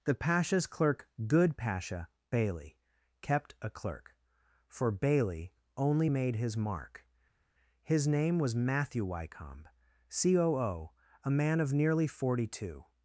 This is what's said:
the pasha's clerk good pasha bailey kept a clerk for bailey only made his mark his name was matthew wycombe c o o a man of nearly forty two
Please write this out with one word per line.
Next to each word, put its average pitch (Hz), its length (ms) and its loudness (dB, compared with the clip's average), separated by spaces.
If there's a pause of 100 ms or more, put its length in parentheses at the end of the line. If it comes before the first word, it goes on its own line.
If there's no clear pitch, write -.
the 139 120 2
pasha's 175 500 0
clerk - 460 0 (160)
good 160 300 4
pasha 92 520 -6 (220)
bailey 90 480 -2 (420)
kept - 400 -2
a 110 80 -6
clerk - 480 -10 (500)
for - 220 -2
bailey 101 640 0 (240)
only 151 320 2
made 131 300 0
his 113 200 -2
mark 101 480 -6 (760)
his 151 280 0
name 156 320 2
was 123 160 0
matthew 127 500 -2
wycombe 78 600 -10 (420)
c 185 280 2
o 165 200 2
o 90 380 -2 (280)
a 135 80 -4
man 151 300 2
of 143 120 0
nearly 156 360 2
forty 123 400 -2
two 80 380 -10 (180)